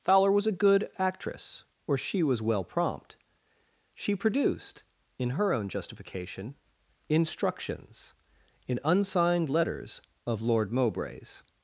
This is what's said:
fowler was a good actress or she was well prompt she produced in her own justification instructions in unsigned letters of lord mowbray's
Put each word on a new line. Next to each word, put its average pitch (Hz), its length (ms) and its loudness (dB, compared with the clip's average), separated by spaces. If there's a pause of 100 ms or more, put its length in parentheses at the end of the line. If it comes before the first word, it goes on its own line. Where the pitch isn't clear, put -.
fowler 190 280 6
was 202 160 4
a 220 40 2
good 196 460 4
actress - 640 -4 (220)
or 139 120 2
she - 240 -2
was 127 200 2
well 107 220 2
prompt - 520 -4 (840)
she 202 160 0
produced 208 680 0 (340)
in 123 140 0
her 185 200 0
own 107 160 0
justification 95 880 -8 (540)
instructions - 1040 -2 (520)
in 123 160 -2
unsigned 175 680 2
letters 131 500 -2 (260)
of 113 140 -2
lord 113 320 0
mowbray's 90 720 -4 (200)